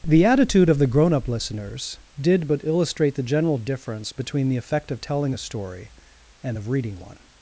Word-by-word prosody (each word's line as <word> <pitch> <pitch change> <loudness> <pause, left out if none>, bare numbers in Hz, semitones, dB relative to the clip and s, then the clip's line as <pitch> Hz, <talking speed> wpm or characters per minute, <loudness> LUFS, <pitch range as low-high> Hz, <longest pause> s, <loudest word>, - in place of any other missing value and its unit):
The 160 +2 +6
attitude 220 -8 +6
of 155 -3 +4
the 140 - +5
grown 150 +7 +4
up 135 -6 -1
listeners 110 0 -6 0.2
did 175 +2 +3
but 145 -1 -1
illustrate 155 -3 0
the 135 - -3
general 150 +3 +1
difference 115 -3 -7
between 135 +1 -3
the 130 -1 0
effect 150 +4 -4
of 125 - -6
telling 145 -2 -2
a - - -7
story 95 -4 -10 0.5
and 125 -4 -6
of 105 0 -10
reading 120 -8 -3
one. 95 +2 -19
135 Hz, 195 wpm, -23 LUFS, 115-155 Hz, 0.5 s, The